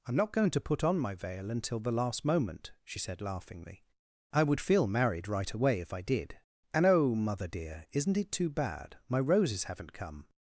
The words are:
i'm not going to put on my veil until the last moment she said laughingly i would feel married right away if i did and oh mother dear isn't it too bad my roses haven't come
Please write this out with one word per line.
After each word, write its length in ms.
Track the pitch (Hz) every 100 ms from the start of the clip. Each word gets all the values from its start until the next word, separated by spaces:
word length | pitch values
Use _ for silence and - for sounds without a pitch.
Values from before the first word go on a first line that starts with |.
i'm 100 | -
not 180 | 127 208
going 160 | 220 208
to 100 | 131
put 220 | - 151
on 140 | 156 185
my 180 | 110
veil 360 | 95 90 92 98
until 280 | 117 - 113
the 120 | 117
last 340 | 117 123 -
moment 460 | 147 165 104 80 - -
she 160 | - -
said 220 | - 90
laughingly 640 | 101 95 - 87 85 92 _ _ _ _ _
i 120 | 147
would 160 | 151 147
feel 260 | - 196 113
married 420 | 110 127 85 95
right 240 | 101 98
away 300 | 107 135 101
if 100 | 87
i 80 | 92
did 380 | 92 123 76 - _ _ _
and 120 | 156 180
oh 280 | 180 139
mother 340 | 110 107 104 90
dear 420 | 90 80 78 -
isn't 240 | 143 151 196
it 140 | 202
too 180 | - 170
bad 480 | 147 127 76 - - _
my 120 | 127
roses 440 | 135 196 170 98
haven't 300 | - 92 87
come 340 | - 85 73 - _